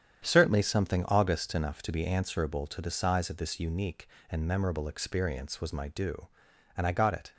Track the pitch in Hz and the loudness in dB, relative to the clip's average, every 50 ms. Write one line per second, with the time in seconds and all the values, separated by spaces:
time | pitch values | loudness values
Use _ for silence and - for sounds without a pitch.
0 | _ _ _ _ - - - 165 175 - - 104 98 - - 107 98 - 95 90 | _ _ _ _ -6 6 8 8 8 8 6 4 4 4 2 2 2 4 2 0
1 | 90 - 101 104 101 90 85 - - - - 85 76 73 76 - - - 80 80 | 2 4 4 4 6 4 2 0 -2 -4 -2 -2 -2 -2 -4 -6 -8 -4 -2 -2
2 | 82 82 92 92 92 - - 87 80 73 73 73 73 - - - 80 82 - - | -2 0 0 0 -2 -2 -2 -2 -2 0 -2 -4 -6 -6 -8 -8 -6 -6 -4 0
3 | - 92 90 92 85 - 80 - - - - - 87 80 82 90 101 90 - - | 0 2 2 2 0 -2 -6 -6 -6 -6 -4 -4 -4 -2 -2 -2 -2 -4 -6 -10
4 | - - - - - - 92 80 78 82 90 98 98 92 82 78 76 76 - - | -20 -20 -20 -20 -12 -6 -4 -2 0 0 0 0 0 0 0 -2 -4 -6 -6 -8
5 | - - - 92 92 85 69 - 69 - - - - 78 - 73 69 71 - - | -8 -4 -2 0 0 0 -2 -4 -6 -8 -8 -6 -6 -6 -4 -6 -6 -6 -4 -4
6 | 98 87 76 - - - _ _ _ _ _ _ _ _ _ - 87 87 90 104 | -4 -4 -4 -6 -10 -18 _ _ _ _ _ _ _ _ _ -2 -2 0 2 2
7 | 110 107 90 82 - - _ | 2 2 2 -2 -10 -16 _